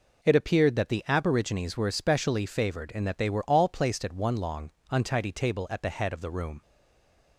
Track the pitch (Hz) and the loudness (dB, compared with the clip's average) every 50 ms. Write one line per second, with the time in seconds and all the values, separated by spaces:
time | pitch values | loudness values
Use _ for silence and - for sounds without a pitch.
0 | _ _ _ _ _ 160 147 147 - - 170 160 156 147 120 120 101 - 117 104 | _ _ _ _ _ 4 4 6 4 4 4 6 6 6 4 2 0 0 -2 -4
1 | - - 135 156 151 185 135 120 110 - 107 95 87 85 - - 110 101 - - | 0 0 0 2 2 2 2 2 0 0 -2 -2 -2 -4 -2 -2 -2 -2 -2 0
2 | - 170 151 139 - 147 127 110 101 - - - 113 101 87 82 80 - - 107 | 0 2 0 2 2 0 0 0 -2 -2 -2 -2 -2 -2 -2 -6 -12 -8 -6 -4
3 | 101 95 92 - 110 104 101 107 - - 147 156 175 180 - - 147 127 110 - | -2 -2 0 0 -2 0 0 -2 0 2 4 4 4 2 0 -2 -2 -2 0 -2
4 | - 95 87 95 101 117 123 110 92 82 80 76 78 73 _ _ _ _ 135 131 | -6 -8 -4 -2 -2 -2 0 -2 -4 -4 -6 -6 -10 -12 _ _ _ _ -2 -2
5 | 110 - 139 120 101 101 - - 131 123 104 101 92 - - - - 95 - - | 0 0 -2 -2 -2 -4 -4 -2 -2 -2 -2 -2 -4 -6 -6 -6 -6 -6 -4 -2
6 | 107 95 90 80 90 82 82 92 85 80 76 73 _ _ _ _ _ _ _ _ | -2 -2 -2 -4 -8 -6 -4 -4 -4 -4 -8 -12 _ _ _ _ _ _ _ _
7 | _ _ _ _ _ _ _ | _ _ _ _ _ _ _